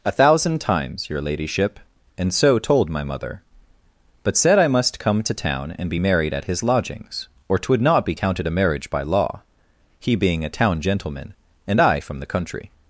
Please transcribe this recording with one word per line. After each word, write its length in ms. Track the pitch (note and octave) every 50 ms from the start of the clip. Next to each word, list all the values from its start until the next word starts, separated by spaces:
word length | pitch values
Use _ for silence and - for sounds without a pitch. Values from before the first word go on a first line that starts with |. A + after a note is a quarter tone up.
| _
"A 80 | G#2
thousand 480 | - - C3 D3 D#3 D#3+ - F3 D#3+ D#3
times, 500 | - - G2 D#2+ C#2 B1+ - - - -
your 100 | D2+ D2
ladyship, 580 | D2 D2 D2+ C#2 D#2 D#2 - - G2 G#2 - - - _ _ _ _ _ _
and 160 | - F#2 F#2 F2+
so 240 | - - C#3+ B2+
told 320 | A2 - - D3 C3+ G2 D#2
my 140 | D#2 D2+ D2
mother, 400 | C#2 C#2 B1+ B1+ B1 - - _ _ - - _ _ _ _ _ _ _ _ _ _ _ _ _
but 120 | G#2+ -
said 220 | - - D#3+ G3+
I 100 | G3+ F3
must 300 | D3 C3 B2 B2 - -
come 240 | - - A2 G#2 G#2+
to 120 | A2 - -
town 400 | - - D#2+ C2+ C2 C#2 D#2 F2
and 140 | - F2 E2+
be 80 | E2+
married 360 | E2+ F2+ G2 F#2+ E2+ D#2 D2+
at 120 | C#2 C#2+ -
his 180 | - F2+ -
lodgings, 640 | - A#2 B2+ B2 - - - A2+ A2 _ - - - _ _ _ _ _
or 100 | G2 F#2
'twould 240 | - - C3 A#2+
not 220 | A#2+ D3+ E3 C3+ G2+
be 100 | -
counted 340 | E2+ - - F#2+ F2+ - E2
a 40 | D#2+
marriage 400 | E2 F#2 G2 F2 D2+ C#2 - -
by 120 | - C#2+
law, 400 | C#2 D2+ F2 G2+ E2+ - - - _ _ _ _ _ _ _ _ _ _ _ _
he 160 | - B2 A#2+
being 300 | F#2 G2 F#2 E2+ D#2+ D#2
a 60 | D2+
town 320 | - - A#2 G#2+ F2 D#2+
gentleman, 500 | D#2 F#2+ G2+ G2 - D#2+ C#2+ C#2 C2+ - - _ _ _ _ _ _
and 140 | - G2+ A#2
I 200 | E3+ C3 E2 C#2+
from 200 | - - D2 C2+
the 60 | C#2
country." 460 | - - F2+ E2+ - - - - - _ _ _